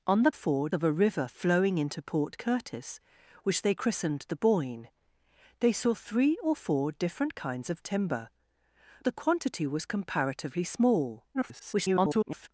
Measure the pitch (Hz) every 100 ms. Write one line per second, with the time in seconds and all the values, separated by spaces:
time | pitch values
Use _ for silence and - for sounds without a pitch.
0 | - 202 269 - 180 139 151 165 160 156
1 | 208 170 127 - 180 175 196 180 147 -
2 | - 160 143 - - 247 - 117 - -
3 | _ _ _ - 196 185 202 196 240 -
4 | 165 143 - 156 226 202 131 117 113 _
5 | _ _ _ _ - _ 240 214 240 226
6 | - 220 277 349 320 302 - 143 143 156
7 | 175 - 294 - 139 127 127 170 - 202
8 | 190 123 113 _ _ _ _ _ - -
9 | - - - 339 - - 147 151 - 202
10 | 185 151 135 131 143 175 175 - 240 208
11 | 131 110 _ 262 - - - 208 190 185
12 | 190 214 - - -